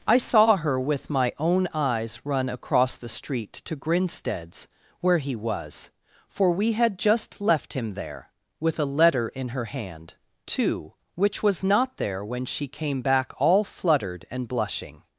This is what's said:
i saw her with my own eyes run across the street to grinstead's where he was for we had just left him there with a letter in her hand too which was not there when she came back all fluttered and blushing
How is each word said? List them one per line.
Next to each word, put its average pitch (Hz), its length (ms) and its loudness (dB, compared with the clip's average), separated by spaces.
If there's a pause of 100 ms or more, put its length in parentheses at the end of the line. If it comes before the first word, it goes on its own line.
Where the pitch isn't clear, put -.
i 220 100 4
saw 220 400 6
her 147 220 0
with 135 320 -2
my 131 260 2
own 175 380 2
eyes 120 500 -2
run 131 240 0
across 127 480 2
the 120 100 -10
street 117 460 -6 (120)
to 165 100 -4
grinstead's 139 920 -4 (320)
where 175 200 4
he 135 160 -2
was 101 560 -6 (360)
for 190 240 2
we 208 200 2
had 220 260 0
just - 420 0
left 185 340 0
him 113 240 -4
there 76 360 -10 (300)
with 160 180 0
a 147 60 0
letter 139 420 2
in 131 220 -6
her 120 160 -4
hand 90 480 -10 (320)
too 110 480 -2 (220)
which 202 300 -2
was 202 200 0
not 208 340 0
there 101 280 -2
when 123 200 -4
she - 220 -6
came 139 360 -4
back 131 360 2
all 180 240 4
fluttered 110 680 -2
and 123 180 -6
blushing 90 540 -4 (160)